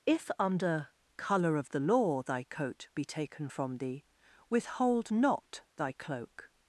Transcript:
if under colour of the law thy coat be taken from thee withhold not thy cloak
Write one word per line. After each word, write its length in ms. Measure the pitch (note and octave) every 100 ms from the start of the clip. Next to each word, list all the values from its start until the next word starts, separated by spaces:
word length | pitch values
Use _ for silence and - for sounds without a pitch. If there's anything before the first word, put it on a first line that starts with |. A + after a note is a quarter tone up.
if 260 | - D#4+ - -
under 480 | F#3+ F#3 F3+ D#3+ C#3+ _ _ -
colour 380 | - G3 E3+
of 140 | D3+ C3
the 100 | D3
law 440 | C#3+ B3 G3+ C3+
thy 200 | B2+ B2+
coat 460 | B2 - C3+ - -
be 100 | -
taken 440 | C#3+ - D3 - C#3
from 300 | - C3+ B2
thee 280 | C3 C3+ _ _ _ - _
withhold 640 | A#3 - - B3+ A#3+ A3
not 500 | A3 C#4 - _ - _ -
thy 160 | C#3
cloak 580 | - - C3 A2+ - - _